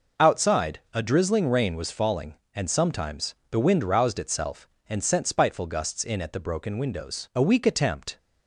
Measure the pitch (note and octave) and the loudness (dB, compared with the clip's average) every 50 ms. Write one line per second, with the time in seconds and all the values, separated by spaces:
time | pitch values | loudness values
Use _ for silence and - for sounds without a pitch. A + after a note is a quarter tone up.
0 | _ _ _ - D#3+ D#3+ B2 - - G3+ G#3 C3 F2 D#2 D#2 - _ _ - A#2 | _ _ _ 6 6 6 6 4 2 2 2 2 0 -2 -6 -10 _ _ -4 -4
1 | A2 G2+ B2 E3+ F#3+ F#3 G#3+ A3 F3+ C3 B2 B2+ A#2 F#2 E2 D#2+ E2 - - - | 0 2 2 2 4 2 2 2 2 2 2 2 2 0 -2 -4 -6 -8 -4 -2
2 | G#2+ A2 G2+ E2 - D#2 D2+ _ _ _ _ G#2 F#2+ F2 - - E3+ F3 - - | -2 0 0 -2 -6 -10 -14 _ _ _ _ -6 -4 -2 0 0 0 0 0 -4
3 | D#2 D2+ D2+ D2 - - - _ _ _ - A2+ A#2+ E3+ G3+ E3+ A2 F2+ F#2 A2 | -6 -6 -6 -8 -8 -10 -10 _ _ _ -2 2 4 4 4 2 2 2 2 4
4 | B2+ B2+ G#2 - D#2 - - - D#2 D2+ C#2+ - - _ _ _ _ _ G#2+ G#2 | 2 2 0 -4 -6 -4 -4 -4 -4 -6 -6 -10 -20 _ _ _ _ _ -6 -4
5 | - - - F3 C3+ - - - D3+ A2 - - F2+ E2 D#2+ D#2 D2+ - - - | -2 0 -2 0 -2 -2 2 2 2 2 2 -4 -6 -4 -4 -4 -4 -6 -6 -8
6 | - - A2+ G2 E2 D#2 - G2 D#2+ F2 E2 D#2 - G#2+ G2+ A2 C#3+ C#3 F#2+ D#2+ | -6 -4 -4 -4 -4 -6 -8 -6 -4 -4 -6 -4 -4 -6 -6 -4 -4 -4 -4 -6
7 | C#2 C2+ - - - _ _ B2 C3+ F3 B3 A#3+ - A3 - - D3 A2+ D#2 C#2 | -8 -8 -10 -12 -12 _ _ 2 4 4 4 4 2 0 2 2 0 0 0 -4
8 | - - - _ _ _ _ _ _ | -10 -14 -14 _ _ _ _ _ _